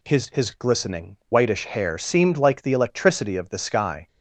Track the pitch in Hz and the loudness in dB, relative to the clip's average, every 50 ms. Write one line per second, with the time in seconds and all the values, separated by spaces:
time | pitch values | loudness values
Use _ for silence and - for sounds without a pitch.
0 | _ - 151 135 - - - 143 123 104 - _ - 123 117 - - 107 92 85 | _ 0 0 0 0 -2 -4 -4 -4 -4 -6 _ -2 0 0 0 -2 -6 -8 -8
1 | 85 - 98 _ _ _ 117 120 123 113 104 - - - - 110 98 85 80 82 | -10 -14 -20 _ _ _ 2 2 4 4 0 -2 -4 -6 -4 -4 -4 -4 -4 -6
2 | - - - 175 180 180 170 147 139 143 131 - _ 135 131 127 123 - _ - | -6 0 2 4 4 4 2 4 2 2 2 2 _ -2 0 0 0 -2 _ 2
3 | - 190 170 - 127 104 95 92 87 - - 92 - - - 110 104 90 78 76 | 2 2 2 2 -4 -4 -4 -6 -6 -6 -10 -8 -6 -2 -2 -2 -2 -2 -6 -8
4 | 87 _ _ _ | -14 _ _ _